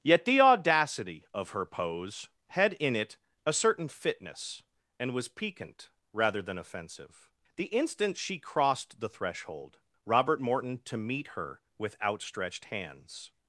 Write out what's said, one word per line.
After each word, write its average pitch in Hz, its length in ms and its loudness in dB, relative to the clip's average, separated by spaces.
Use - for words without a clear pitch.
Yet 165 220 6
the 269 160 6
audacity 156 880 4
of 98 200 -4
her 98 140 -2
pose 87 640 -6
had 190 260 2
in 135 220 0
it 107 220 -4
a 156 60 2
certain 170 360 2
fitness - 760 -6
and 123 160 -4
was 123 140 -4
piquant - 600 -10
rather 104 280 2
than 92 160 -6
offensive. - 720 -14
The 180 80 -4
instant 208 500 0
she - 220 -8
crossed - 640 0
the 110 80 -4
threshold, 80 680 -8
Robert 127 340 4
Morton 123 460 0
to 120 120 -6
meet 123 300 -6
her 73 320 -10
with 107 220 -6
outstretched 101 680 -4
hands. 76 680 -12